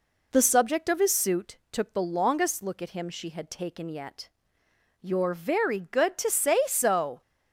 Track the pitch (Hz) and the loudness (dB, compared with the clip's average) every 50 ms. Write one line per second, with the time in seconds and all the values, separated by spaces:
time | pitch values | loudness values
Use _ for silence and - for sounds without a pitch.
0 | _ _ _ _ _ _ - 262 247 - - 247 247 226 302 320 320 - 349 330 | _ _ _ _ _ _ 2 4 4 6 4 4 4 4 0 -2 0 -2 2 2
1 | 392 381 - - - 196 180 175 208 - - _ _ _ - - - _ _ 196 | 2 2 2 0 0 0 0 -2 -2 -8 -20 _ _ _ -4 -4 -4 _ _ -4
2 | 180 170 170 175 180 233 285 311 359 349 - - 196 190 180 - 175 170 - 175 | -2 -2 0 2 2 2 2 2 0 -2 -2 -4 -6 -8 -6 -6 -10 -8 -6 -8
3 | 170 175 170 - - 165 156 165 156 _ - - 180 175 _ - 165 165 156 151 | -8 -8 -8 -10 -10 -10 -8 -10 -10 _ -8 -8 -8 -8 _ -8 -10 -8 -8 -10
4 | 139 - _ - - _ _ _ _ _ _ _ _ _ _ _ _ _ _ _ | -10 -12 _ -16 -18 _ _ _ _ _ _ _ _ _ _ _ _ _ _ _
5 | - 185 185 185 180 180 175 170 165 196 320 427 466 349 220 196 175 - - 254 | -6 -2 0 0 0 0 -2 -4 -2 0 0 2 2 0 -2 -4 -6 -2 0 2
6 | 311 370 370 - - 440 - - - 277 320 480 605 554 - - - 220 190 175 | 2 2 0 -4 -4 -2 0 0 2 2 2 2 2 0 -2 0 2 2 2 2
7 | 156 143 123 - _ _ _ _ _ _ | 0 -2 -6 -12 _ _ _ _ _ _